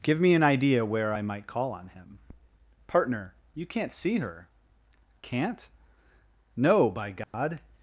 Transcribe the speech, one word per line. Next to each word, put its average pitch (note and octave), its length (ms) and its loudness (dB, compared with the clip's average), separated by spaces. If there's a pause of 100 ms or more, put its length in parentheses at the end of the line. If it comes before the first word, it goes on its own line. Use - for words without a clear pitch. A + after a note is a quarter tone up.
Give D#3 160 2
me F3+ 140 6
an D#3+ 100 6
idea C3+ 400 4
where G#2+ 300 0
I G#2+ 120 -2
might G#2 220 -6
call B2 280 -4
on F2+ 160 -14
him?" F#2 300 -20 (680)
"Partner, A#2+ 480 0 (180)
you E3 140 -10
can't F#3+ 240 -6
see G#3+ 280 -2
her." F2+ 280 -8 (760)
"Can't?" C3+ 460 -6 (880)
"No, D3 340 4
by G#2 220 -6
God!" B2 480 -8 (240)